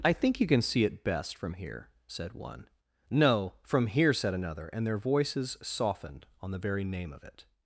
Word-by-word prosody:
'I - - +6
think 260 +8 +1
you 245 - +4
can 140 -7 +6
see 120 0 +3
it 105 - -1
best - - -3
from 80 - -6
here,' 90 -1 -11 0.2
said - - -8
one. - - -13 0.4
'No, 115 -9 +4
from 130 -5 +2
here,' 145 +7 +5
said 105 -4 0
another, 80 -4 -6
and 110 +5 -3
their 110 -1 0
voices 135 +2 0
softened - - -4
on 95 - -10
the 95 -1 -6
very 100 +1 -2
name 90 -5 -6
of 65 - -19
it. - - -19
110 Hz, 205 wpm, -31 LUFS, 95-140 Hz, 0.4 s, I